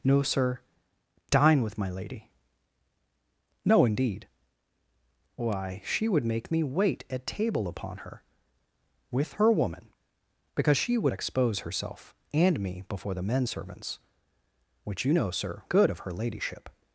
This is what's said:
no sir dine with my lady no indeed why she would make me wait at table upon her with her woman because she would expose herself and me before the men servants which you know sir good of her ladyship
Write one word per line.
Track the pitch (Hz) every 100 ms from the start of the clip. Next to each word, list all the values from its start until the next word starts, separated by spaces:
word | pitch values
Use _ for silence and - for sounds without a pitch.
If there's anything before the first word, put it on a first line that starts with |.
no | 131 139
sir | 139 - 127 127 _ _ _ _ _ _ _
dine | 135 147 151
with | 110 -
my | 95
lady | 92 - - - _ _ _ _ _ _ _ _ _ _ _ _ _
no | - 214
indeed | 120 107 131 95 - _ _ _ _ _ _ _ _ _ _
why | - 117 98 95 95
she | - - 226
would | 175
make | 113 113 -
me | 165
wait | 147 143 202 - -
at | 127 -
table | - 226 156 92
upon | - 92 95
her | - - _ _ _ _ _ _ _ _ _
with | 123 151
her | - 220
woman | 196 104 85 - _ _ _ _ _ _
because | - 143 143
she | - 240
would | 151
expose | 95 - - 123 101
herself | - - 98 - - _ _
and | 151 185 131
me | 98 90 -
before | 98 104
the | 90
men | 95 131
servants | 123 92 90 95 - - _ _ _ _ _ _ _ _
which | - 95
you | 135
know | 165 101
sir | - 95 - -
good | 185 202
of | 92
her | 95
ladyship | 87 117 95 - - - _ _